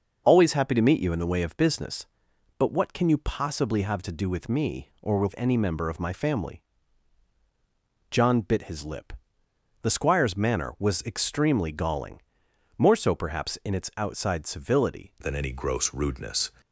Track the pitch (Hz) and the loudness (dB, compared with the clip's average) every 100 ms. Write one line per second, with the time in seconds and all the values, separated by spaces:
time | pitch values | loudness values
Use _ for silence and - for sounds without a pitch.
0 | _ _ - 175 165 143 135 120 117 165 | _ _ 6 8 6 4 2 4 6 4
1 | 90 85 85 90 85 - 160 - - - | 2 0 0 0 -2 0 0 0 -8 -10
2 | - _ _ _ _ _ 135 156 - - | -12 _ _ _ _ _ 0 0 -4 0
3 | 175 151 - - 143 - 127 107 98 101 | 2 2 0 -4 -6 -2 0 0 0 -4
4 | 92 80 95 90 - 131 131 65 - _ | -6 -4 -2 -2 -2 -2 -2 -4 -12 _
5 | - 101 98 - 123 123 98 80 82 80 | -2 0 0 0 0 2 2 0 -4 -4
6 | 85 90 151 131 69 - _ _ _ _ | -6 -2 -2 -2 -4 -10 _ _ _ _
7 | _ _ _ _ _ _ _ _ _ _ | _ _ _ _ _ _ _ _ _ _
8 | _ - 120 120 101 110 - 78 73 73 | _ 0 2 2 0 -2 -2 -10 -8 -10
9 | _ - _ _ _ _ _ _ 117 - | _ -18 _ _ _ _ _ _ -2 0
10 | 147 180 123 95 110 107 65 - 104 95 | 2 4 2 2 0 0 -4 -2 0 0
11 | - - - - 151 123 82 80 82 76 | -6 -4 -4 0 2 2 0 -2 -2 -2
12 | 50 - _ _ _ _ _ - 151 220 | -6 -14 _ _ _ _ _ 2 4 4
13 | - 82 80 78 - - - 95 - - | 2 0 -4 -6 -6 -8 -4 -4 -4 -6
14 | 104 - 107 87 - - 71 135 107 - | -6 -4 -2 -2 -4 -10 0 2 2 -4
15 | - _ - 71 69 64 69 64 - 65 | -18 _ -6 -4 -4 -4 -4 -2 -2 -2
16 | 71 64 55 - - _ _ | -4 -4 -6 -4 -6 _ _